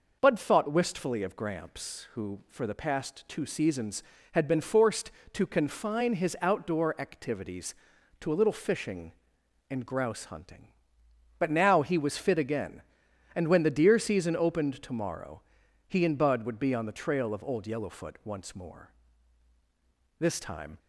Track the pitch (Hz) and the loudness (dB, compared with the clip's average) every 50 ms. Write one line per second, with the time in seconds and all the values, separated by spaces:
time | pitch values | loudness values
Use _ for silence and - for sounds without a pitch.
0 | _ _ _ _ - 277 247 190 - - 214 160 - 143 147 170 175 - - - | _ _ _ _ 4 4 4 4 2 6 6 6 6 4 2 2 2 2 -4 -6
1 | - 139 120 107 98 92 - - 110 104 98 82 85 82 _ - - - - - | -4 -4 -2 -2 -2 -4 -4 -6 -6 -4 -4 -6 -10 -14 _ -12 -12 -12 -12 -12
2 | - - - 117 107 101 101 101 - _ - - 131 104 104 - - 160 139 135 | -16 -12 -8 -8 -6 -6 -8 -10 -14 _ -8 -6 -4 -4 -4 -4 -2 -2 -2 -2
3 | 127 - _ - - - - - 143 - - - 151 160 147 131 110 104 98 - | -2 -8 _ -16 -18 -10 -6 -6 -6 -6 -2 0 0 2 2 0 -6 -6 -6 -10
4 | - - - - - _ - 170 156 139 165 156 - - - 220 226 220 - - | -12 -14 -20 -20 -20 _ 0 0 2 2 0 0 0 4 6 6 6 6 4 0
5 | - - - - - - - - 190 - - 180 147 139 - - - 214 214 233 | -10 -10 -18 -20 -20 -12 -2 -2 -2 0 2 0 0 0 -4 -6 -6 -4 -2 0
6 | 247 240 233 156 185 170 - - 175 180 208 - - - 165 156 165 156 - - | 0 0 0 0 0 -2 -2 0 0 0 0 0 0 -2 0 0 0 0 -2 -4
7 | 139 - - _ - 131 113 92 95 87 90 90 82 - - _ _ _ _ _ | -8 -12 -12 _ -6 -4 -4 -4 -4 -8 -8 -8 -10 -10 -12 _ _ _ _ _
8 | _ _ _ _ - 165 151 175 220 214 - - - - 185 - - - 95 87 | _ _ _ _ -4 -2 2 4 4 2 2 0 -2 -2 -2 -2 -4 -8 -8 -10
9 | 82 82 - _ _ _ _ _ _ _ _ _ _ _ 135 131 120 - 131 131 | -12 -14 -18 _ _ _ _ _ _ _ _ _ _ _ -6 -6 -6 -4 -2 -2
10 | 127 117 107 - - - - 78 82 - - - - - _ _ _ _ _ _ | -2 -2 -4 -8 -10 -12 -12 -14 -14 -16 -20 -20 -20 -20 _ _ _ _ _ _
11 | _ _ _ _ _ _ _ _ 180 156 151 165 185 202 190 165 135 - 185 170 | _ _ _ _ _ _ _ _ -2 0 2 4 6 6 6 6 4 2 0 0
12 | 139 147 - - - 202 185 160 143 123 147 139 101 78 - - - _ _ _ | 0 -2 -4 0 0 2 2 2 2 0 -2 -4 -4 -6 -10 -16 -20 _ _ _
13 | _ _ _ _ _ _ - 185 170 156 185 180 156 156 143 151 156 196 226 220 | _ _ _ _ _ _ -4 -2 2 4 4 6 4 4 4 6 8 8 8 6
14 | - - 208 196 160 170 165 - 170 170 165 170 147 143 131 - - - 127 113 | 4 2 0 2 2 0 0 2 2 0 2 0 -2 -2 -4 -6 -10 -8 -6 -4
15 | 104 95 80 - - - 76 - _ _ _ _ _ _ _ _ _ _ - 185 | -4 -6 -6 -8 -12 -14 -16 -18 _ _ _ _ _ _ _ _ _ _ 2 2
16 | 170 170 151 131 151 143 131 120 110 123 113 107 139 135 127 117 113 107 104 - | 4 4 4 4 4 4 4 2 0 -6 -4 -2 0 0 0 0 -2 -4 -8 -6
17 | - 170 147 139 123 110 107 95 117 131 131 110 95 107 110 113 104 90 - - | -2 -2 0 0 0 -2 -2 -4 -4 -4 -4 -4 -4 -4 -6 -4 -6 -8 -10 -10
18 | 92 78 - - _ 107 104 95 87 - - 98 90 80 - 82 - - _ _ | -12 -12 -12 -12 _ -10 -10 -8 -10 -12 -14 -12 -14 -14 -16 -18 -20 -20 _ _
19 | _ _ _ _ _ _ _ _ _ _ _ _ _ _ _ _ _ _ _ _ | _ _ _ _ _ _ _ _ _ _ _ _ _ _ _ _ _ _ _ _
20 | _ _ _ _ 156 170 - - - - 87 78 76 76 80 - _ | _ _ _ _ -2 -2 -2 -2 -8 -10 -10 -10 -10 -14 -16 -18 _